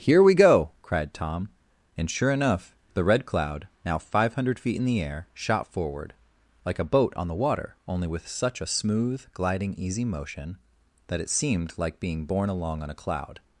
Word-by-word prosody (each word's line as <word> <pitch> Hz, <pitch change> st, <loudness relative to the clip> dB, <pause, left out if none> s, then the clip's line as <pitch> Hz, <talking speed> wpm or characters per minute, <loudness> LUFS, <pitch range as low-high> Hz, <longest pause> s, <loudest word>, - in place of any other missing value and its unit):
"Here 165 Hz, +8 st, +9 dB
we 195 Hz, 0 st, +10 dB
go!" 185 Hz, -, +8 dB
cried 75 Hz, -2 st, -3 dB
Tom, 85 Hz, +5 st, -5 dB, 0.5 s
and, 80 Hz, +1 st, -3 dB
sure 130 Hz, +9 st, +2 dB
enough, 135 Hz, -10 st, 0 dB, 0.2 s
the -, -, +2 dB
Red -, -, +4 dB
Cloud, 75 Hz, +3 st, -3 dB, 0.2 s
now 80 Hz, -2 st, -1 dB
five 110 Hz, +2 st, +1 dB
hundred 130 Hz, 0 st, -1 dB
feet 115 Hz, -, -2 dB
in 125 Hz, -, -1 dB
the 120 Hz, -3 st, +2 dB
air, 75 Hz, 0 st, -6 dB
shot -, -, -1 dB
forward, 75 Hz, -1 st, -6 dB, 0.5 s
like -, -, -3 dB
a -, -, +1 dB
boat -, -, +3 dB
on 85 Hz, -, -4 dB
the 80 Hz, -, -5 dB
water, -, -, -1 dB
only 90 Hz, -1 st, -3 dB
with 85 Hz, 0 st, -7 dB
such 125 Hz, 0 st, -3 dB
a -, -, -4 dB
smooth, 120 Hz, +5 st, 0 dB
gliding, 95 Hz, +1 st, -2 dB
easy 95 Hz, +6 st, -4 dB
motion, 85 Hz, -4 st, -7 dB, 0.5 s
that -, -, -4 dB
it -, -, -8 dB
seemed 85 Hz, -1 st, 0 dB
like 80 Hz, -2 st, -4 dB
being 80 Hz, -4 st, -4 dB
borne 100 Hz, +5 st, 0 dB
along 80 Hz, -4 st, -4 dB
on 75 Hz, -, -8 dB
a 75 Hz, -, -10 dB
cloud. -, -, -7 dB
90 Hz, 195 wpm, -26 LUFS, 80-115 Hz, 0.5 s, we